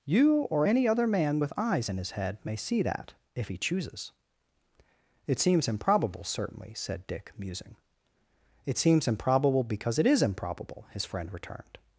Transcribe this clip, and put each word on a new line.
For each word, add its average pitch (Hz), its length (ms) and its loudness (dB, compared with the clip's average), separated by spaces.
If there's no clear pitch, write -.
You 294 440 4
or 151 160 2
any 240 240 4
other 233 200 2
man 151 340 2
with 143 180 0
eyes 196 320 0
in 95 100 -2
his 95 140 -4
head 101 320 -4
may 110 120 -4
see 226 280 -2
that, - 300 -2
if 120 140 -4
he 90 100 -6
chooses.' - 540 -6
'It 135 120 2
seems 180 300 4
improbable 117 540 2
certainly,' - 520 -8
said - 320 -8
Dick, - 300 -8
musing. 95 400 -10
'It 139 120 -2
seems 165 300 4
improbable 131 560 2
because 113 340 -2
it 160 80 2
is 262 160 4
improbable,' - 680 -4
his - 140 -8
friend 87 260 -8
returned. - 480 -14